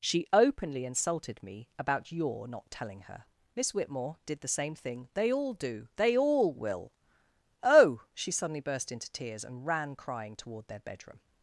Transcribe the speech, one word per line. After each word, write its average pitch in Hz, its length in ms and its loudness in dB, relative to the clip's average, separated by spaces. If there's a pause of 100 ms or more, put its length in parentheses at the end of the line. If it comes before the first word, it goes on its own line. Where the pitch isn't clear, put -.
She - 300 0
openly 185 520 4
insulted 127 580 -4
me 101 240 -14 (100)
about 139 360 -2
your 120 340 -2
not 120 240 -12
telling 101 320 -10
her. - 220 -16 (320)
Miss 247 180 -4
Whitmore 143 500 -4
did 151 160 -6
the 135 60 -10
same 151 260 -2
thing 123 420 -8
they 226 180 2
all 269 200 0
do! 113 440 -6
They 233 200 4
all 269 360 4
will! 107 400 -4 (720)
Oh!" 240 380 8 (120)
She - 160 -6
suddenly 156 300 -4
burst 135 320 -4
into 113 180 -10
tears 110 320 -8
and 127 240 -10
ran 151 300 -2
crying 110 400 -8
toward 110 320 -12
their 104 100 -10
bedroom. - 400 -14 (240)